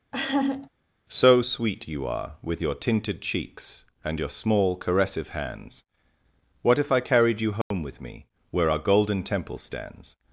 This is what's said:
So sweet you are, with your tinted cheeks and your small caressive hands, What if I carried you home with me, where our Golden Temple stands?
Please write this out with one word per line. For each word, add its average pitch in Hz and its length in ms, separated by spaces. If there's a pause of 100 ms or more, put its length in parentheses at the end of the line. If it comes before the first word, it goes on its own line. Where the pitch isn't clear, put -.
(1080)
So 123 320
sweet 117 480
you 69 200
are, 57 240 (100)
with 82 180
your 76 140
tinted 107 480
cheeks - 640 (180)
and 78 140
your 73 120
small 101 460
caressive 90 540
hands, 55 540 (800)
What 123 160
if 143 120
I 127 80
carried 117 420
you 107 100
home 101 320
with 67 180
me, 57 240 (240)
where 85 220
our 78 80
Golden 101 440
Temple 87 360
stands? - 580 (160)